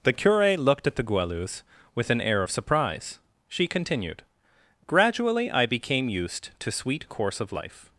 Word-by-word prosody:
The 130 - +5
curé 200 - +5
looked 140 0 +2
at 145 - 0
the 130 - -1
Goualeuse 90 -5 -3 0.3
with 120 - -2
an 120 -1 +3
air 105 -4 +2
of 90 - -3
surprise. - - -1 0.3
She 180 -1 0
continued: 120 - -3 0.6
"Gradually 235 +6 +3
I 125 -1 +5
became 130 +2 0
used 90 -5 -5
to - - -5
sweet 130 +3 -3
course - - -4
of - - -6
life. - - -10
130 Hz, 165 wpm, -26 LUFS, 110-180 Hz, 0.6 s, The